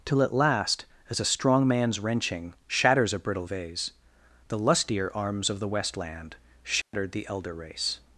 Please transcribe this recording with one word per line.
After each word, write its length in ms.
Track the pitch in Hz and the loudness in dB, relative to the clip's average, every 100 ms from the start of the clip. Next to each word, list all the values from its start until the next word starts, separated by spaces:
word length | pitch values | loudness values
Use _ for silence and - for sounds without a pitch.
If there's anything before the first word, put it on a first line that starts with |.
Till 180 | - 135 | 2 2
at 100 | 131 | 4
last 520 | 123 151 117 95 - - _ - | 4 2 2 -2 -4 -6 _ -8
as 100 | - | -4
a 60 | |
strong 420 | 107 - 135 131 131 | -2 2 4 6 6
man's 320 | 120 120 104 | 4 2 0
wrenching 540 | 107 117 - 87 85 - - | 0 0 -2 -6 -10 -16 -6
Shatters 460 | - 127 135 107 | 4 6 6 4
a 60 | 101 | 0
brittle 260 | 107 95 | -4 -4
vase, 480 | 87 95 85 87 - _ _ _ _ _ _ | -4 -6 -6 -8 -8 _ _ _ _ _ _
The 120 | 110 | 0
lustier 520 | 113 170 - 104 95 | 2 2 2 -2 -2
arms 360 | 107 101 101 98 | -2 -2 -2 -2
of 100 | 101 | -2
the 100 | 104 | -2
Westland 680 | 104 98 95 85 82 80 - _ _ | -2 -2 -6 -8 -10 -14 -16 _ _
Shattered 480 | - - - 104 98 | -4 -4 -4 -6 -4
the 160 | 107 - | -6 -6
elder 280 | 98 90 | -8 -6
race. 440 | 82 80 - - - _ | -10 -12 -6 -6 -6 _